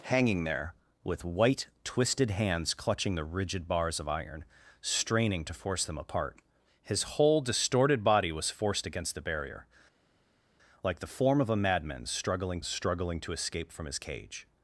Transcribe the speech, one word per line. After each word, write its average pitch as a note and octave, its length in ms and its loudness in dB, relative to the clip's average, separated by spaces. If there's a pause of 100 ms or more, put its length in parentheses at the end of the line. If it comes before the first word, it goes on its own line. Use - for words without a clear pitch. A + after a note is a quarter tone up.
Hanging A#2 420 2
there, D#2 280 -4 (300)
with F2 200 -4
white, G2+ 440 2 (160)
twisted B2+ 480 0
hands F2+ 420 0
clutching G2+ 420 0
the D#2 80 -2
rigid E2+ 440 -4
bars E2+ 320 0
of D2+ 100 -6
iron, D#2+ 360 -4 (360)
straining G#2+ 640 0
to - 80 -8
force F#2 320 -2
them D#2+ 120 -6
apart. C#2+ 420 -4 (420)
His - 220 -2
whole D3+ 360 4
distorted B2+ 640 2
body G2+ 280 6
was D#2 180 -2
forced - 380 0
against E2+ 260 -4
the F2 80 -6
barrier, D2 460 -6 (1160)
like F2+ 180 -2
the F#2 80 -6
form C#3 340 2
of A2 80 0
a A2+ 60 4
madman D2+ 500 0
struggling F#2 560 -2
struggling F2 580 -2
to E2+ 120 -6
escape E2 380 -6
from E2 160 -10
his C#2+ 120 -8
cage. - 500 -12 (160)